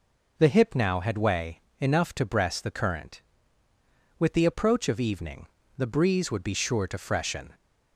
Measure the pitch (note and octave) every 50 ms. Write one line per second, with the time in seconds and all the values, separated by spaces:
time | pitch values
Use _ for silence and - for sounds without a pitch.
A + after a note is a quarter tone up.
0 | _ _ _ _ _ _ _ _ D#3+ D3 C#3 A3 A3+ _ - C3+ G#2+ F#2+ F#2 F2+
1 | F2+ A#2 G2+ G#2+ G#2+ A2 F#2 E2+ E2 E2 E2+ _ _ _ _ _ C#3+ C3+ C#3+ E3
2 | F3 - - - C3 G2+ - G#2+ F#2 E2+ - - - G#2 _ - A#2 F#2+ E2+ D2+
3 | - - - - _ _ _ _ _ _ _ _ _ _ _ _ _ _ _ _
4 | _ _ _ _ E3+ D#3 - E3+ E3 E3+ - - - A3 A#3 A#3 - - A2+ G#2
5 | B2+ A2+ G2+ F2+ E2+ D#2 C#2+ - E2 _ _ _ _ _ _ - C3 A#2 G#2+ C#3+
6 | E3+ F#3+ F#3+ F#3 E3+ - A2+ G2 - G#2+ F#2+ - - - B2+ A2 F#2+ - - F#2+
7 | - - G#2+ E2+ D#2+ - - D2+ B1+ - - _ _ _ _ _ _ _ _